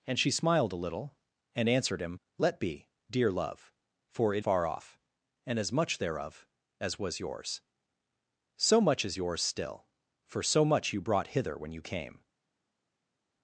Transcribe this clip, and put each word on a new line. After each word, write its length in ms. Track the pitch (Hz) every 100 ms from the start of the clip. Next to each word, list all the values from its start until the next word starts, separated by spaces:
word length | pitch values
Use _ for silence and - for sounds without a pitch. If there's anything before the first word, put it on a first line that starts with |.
And 140 | - 127
she 120 | 147
smiled 420 | - 165 165 113
a 80 | 87
little 340 | 87 82 139 _ _ _ _
and 140 | 123 113
answered 320 | 127 - 90
him: 180 | 85 87 _ -
Let 220 | 160 -
be, 280 | 95 73 _ _ _
dear 220 | 123 113
love, 400 | 90 80 - - _ _ _ _
for 240 | - 110
it 120 | 101
far 280 | 104 92 82
off: 320 | - - _ _ _ _ _
and 120 | - 117
as 140 | 95
much 280 | 135 165 -
thereof 480 | 90 76 76 - _ _ _ _
as 180 | 98 87
was 220 | 95 -
yours, 400 | 87 - - - _ _ _ _ _ _ _ _ _ -
so 240 | - 226
much 240 | 185 131
is 140 | 101 92
yours 260 | 87 85
still, 420 | - - 73 52 _ _ _ _
for 180 | _ 107
so 220 | - 156
much 280 | 151 147 -
you 80 | 101
brought 280 | 90 98 87
hither 280 | 135 90 73
when 160 | 78
you 100 | 80
came. 400 | - 90 64 - _ _ _ _ _ _ _ _ _ _ _ _